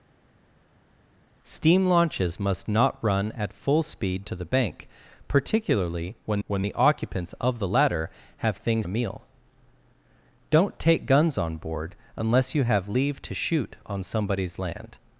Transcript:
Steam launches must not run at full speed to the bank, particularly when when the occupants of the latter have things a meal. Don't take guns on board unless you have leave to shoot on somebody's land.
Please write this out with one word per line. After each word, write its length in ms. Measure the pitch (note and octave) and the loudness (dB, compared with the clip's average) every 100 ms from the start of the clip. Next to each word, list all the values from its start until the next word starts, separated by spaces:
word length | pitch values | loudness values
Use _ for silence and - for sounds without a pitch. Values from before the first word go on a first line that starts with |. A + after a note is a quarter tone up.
| _ _ _ _ _ _ _ _ _ _ _ _ _ _ | _ _ _ _ _ _ _ _ _ _ _ _ _ _
Steam 440 | - - D#3 F#3 F#3 | -14 0 2 4 4
launches 520 | F3 E3 - F2+ - | 2 2 0 -2 0
must 300 | G2 F#2+ - | -2 -2 0
not 280 | G#2+ C3 - | 2 2 0
run 320 | G#2+ G2 G#2 A#2 | 0 0 0 -4
at 160 | G2+ | -6
full 300 | - - D3+ | -4 0 0
speed 440 | D#3 - F#2+ F#2 G2+ | 0 -4 -2 -2 -6
to 80 | |
the 100 | F2 | -8
bank, 440 | E2+ C3 G#2+ - - - - - - | -2 0 0 -4 -20 -20 -20 -20 2
particularly 880 | C#3+ - A3 - A#2 F2 E2+ F2 - | 2 2 -2 2 0 2 -2 -6 -8
when 160 | - G2+ - | -2 -2 0
when 160 | G2+ | -2
the 120 | G2 | -2
occupants 600 | - C3 D3+ A2 - F2 - | 2 2 2 -4 -4 -6 -4
of 180 | B2 A#2+ | -4 -2
the 100 | F#2+ | 0
latter 420 | A2+ C#3+ E2 D#2+ - - _ | 2 2 0 -4 -10 -20 _
have 180 | A2+ - | -4 -2
things 300 | - A2+ | -2 0
a 60 | F2+ | 0
meal. 340 | G#2+ A2+ - - _ _ _ _ _ _ _ _ _ _ _ _ | -2 -4 -6 -16 _ _ _ _ _ _ _ _ _ _ _ _
Don't 280 | D3+ G3 - | 2 2 0
take 280 | E3 E3 A#2+ | 2 2 4
guns 320 | C#3 E3 A2 | 4 4 0
on 180 | E2 D#2+ | -2 -4
board 380 | D#2+ D#2+ E2 - - - | -4 -6 -6 -10 -16 -6
unless 380 | A2 B2 B2+ | 2 2 2
you 100 | D3 | 0
have 240 | A#2+ G#2+ G2 | 2 0 2
leave 340 | A#2 C#3 C#3+ | 0 0 -4
to 120 | - | -8
shoot 420 | - - E3 G#2+ - - | -6 -2 -2 -2 -10 -8
on 160 | G2 | -6
somebody's 560 | F#2 A2+ G2 G2 F2+ - | -2 -2 0 -2 -2 -4
land. 400 | F#2 E2 - - _ | -6 -6 -12 -18 _